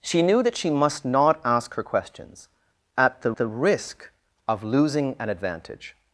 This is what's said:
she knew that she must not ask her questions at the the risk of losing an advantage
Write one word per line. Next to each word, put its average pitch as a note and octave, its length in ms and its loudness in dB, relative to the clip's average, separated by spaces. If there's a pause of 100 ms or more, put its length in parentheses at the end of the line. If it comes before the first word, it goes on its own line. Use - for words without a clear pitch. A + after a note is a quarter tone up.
she - 200 0
knew G3 220 4
that A#3 140 0
she F3+ 120 -2
must D3 360 0
not C#3+ 400 4
ask A#2+ 300 0
her A2 80 -6
questions - 680 -6 (480)
at C3 240 2
the A#2+ 140 0
the A#2 100 -2
risk B2+ 640 -4 (380)
of A2 160 -2
losing C#3 560 0
an A2+ 100 -4
advantage F2+ 680 -8 (180)